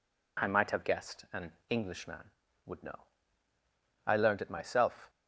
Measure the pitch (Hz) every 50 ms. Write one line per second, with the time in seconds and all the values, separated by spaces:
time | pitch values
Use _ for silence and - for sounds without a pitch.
0 | _ _ _ _ _ _ _ - 113 101 98 101 104 - - 92 - - 92 87
1 | - - - - - _ - 98 90 82 85 _ _ _ 120 117 107 92 87 -
2 | - - 80 80 - - _ _ _ _ _ _ _ - 90 - - - - -
3 | - _ _ _ _ _ _ _ _ _ _ _ _ _ _ _ _ _ _ _
4 | _ 107 107 107 107 110 104 98 104 - 95 - - - - 123 120 101 - -
5 | - - _ _ _